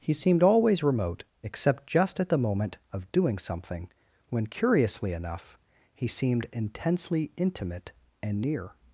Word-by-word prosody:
He 155 - 0
seemed 170 +3 +3
always 210 -2 +6
remote 110 -12 0 0.2
except 140 0 0
just 175 +6 +2
at 185 -1 -2
the 165 - +4
moment 105 -6 -2
of 95 -1 -10
doing 170 - +2
something, 85 0 -6 0.4
when, 115 -2 -2
curiously 115 - +2
enough, 85 0 -9 0.4
he 125 - -4
seemed 120 -1 +2
intensely 160 - -2
intimate 100 - -4 0.3
and 105 -1 -3
near. 145 +6 -4
125 Hz, 140 wpm, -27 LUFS, -, 0.4 s, always